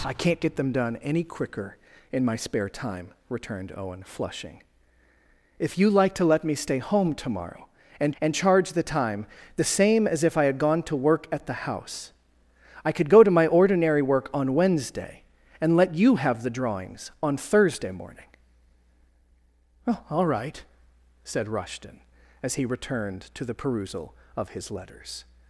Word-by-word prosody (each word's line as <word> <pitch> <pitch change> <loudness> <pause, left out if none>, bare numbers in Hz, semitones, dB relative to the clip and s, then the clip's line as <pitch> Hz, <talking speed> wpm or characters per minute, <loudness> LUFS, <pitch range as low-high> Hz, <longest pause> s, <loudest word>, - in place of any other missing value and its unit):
'I 135 - -4
can't 170 +6 0
get 160 -1 -2
them 135 -3 -2
done 120 -3 -2
any 160 +4 -1
quicker 165 - -9 0.3
in 130 -1 0
my 115 -2 0
spare 105 -3 -4
time,' 90 -2 -10 0.2
returned 115 -6 -9
Owen, 95 -1 -11
flushing. - - -10 1.0
'If - - -4
you 200 +3 +5
like 195 -2 +4
to 180 - +1
let 155 -1 +4
me 155 -2 -1
stay 140 -1 -2
home 185 +3 +1
tomorrow 95 -11 -9 0.3
and 145 +1 0
and 155 0 +1
charge 190 +2 +3
the 170 -1 0
time 110 -10 -3 0.3
the 165 - +1
same 215 +2 +4
as 165 0 -1
if 165 0 +2
I 150 - +4
had 135 -1 +1
gone 155 +3 +2
to 155 - -3
work 155 +3 +2
at 155 - -5
the - - -7
house, - - -8 0.7
I 155 - +1
could 175 - -1
go 220 +3 +12
to 205 - +4
my 165 -2 +6
ordinary 170 -4 +4
work 135 -1 +1
on 135 -2 -1
Wednesday 170 - 0 0.4
and 165 +1 +3
let 180 -2 +4
you 235 +7 +6
have 125 -8 -1
the 125 - -3
drawings 115 -7 -6
on 145 -2 0
Thursday 175 - +2
morning.' 90 -2 -15 1.6
'Oh, - - -2
all - - +1
right,' - - -4 0.6
said - - -4
Rushton - - -9 0.4
as 130 - -2
he 135 - -2
returned 115 -6 -6
to 140 - -8
the 120 -2 -7
perusal 110 - -6 0.2
of - - -6
his - - -11
letters. - - -12
145 Hz, 170 wpm, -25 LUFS, 120-170 Hz, 1.6 s, go